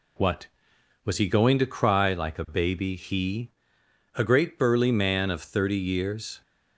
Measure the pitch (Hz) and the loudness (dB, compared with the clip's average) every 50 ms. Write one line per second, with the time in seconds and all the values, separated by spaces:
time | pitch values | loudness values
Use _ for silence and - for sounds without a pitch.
0 | _ _ _ - 98 92 85 - - _ _ _ _ _ _ _ _ _ _ _ | _ _ _ 0 0 0 0 -2 -10 _ _ _ _ _ _ _ _ _ _ _
1 | _ 104 92 - - 90 110 104 110 127 135 131 131 131 - - - 110 98 98 | _ -6 -2 0 0 2 4 4 4 4 4 2 0 -4 -2 0 2 2 2 2
2 | 98 95 95 85 80 78 - - 80 78 76 95 85 90 92 82 98 95 95 92 | 2 0 0 -2 -4 -6 -6 -8 -10 -4 -2 -2 0 0 -2 -2 -4 -6 -6 -8
3 | - - 98 95 92 95 98 113 120 - _ _ _ _ _ _ _ _ _ _ | -8 -6 -4 -4 -2 -4 -4 -6 -8 -12 _ _ _ _ _ _ _ _ _ _
4 | _ _ _ - 113 95 123 139 170 165 - _ 135 120 120 120 123 127 120 104 | _ _ _ -4 2 4 4 4 4 0 -4 _ 0 2 2 2 2 2 2 2
5 | 98 95 95 95 95 95 90 80 - - - 107 98 98 104 98 92 90 92 90 | 2 2 0 0 0 -2 -4 -6 -8 -4 -2 0 0 0 0 -2 -2 -2 -2 -2
6 | 90 98 107 110 110 - - - _ _ _ _ _ _ _ | -2 -4 -6 -8 -10 -12 -14 -16 _ _ _ _ _ _ _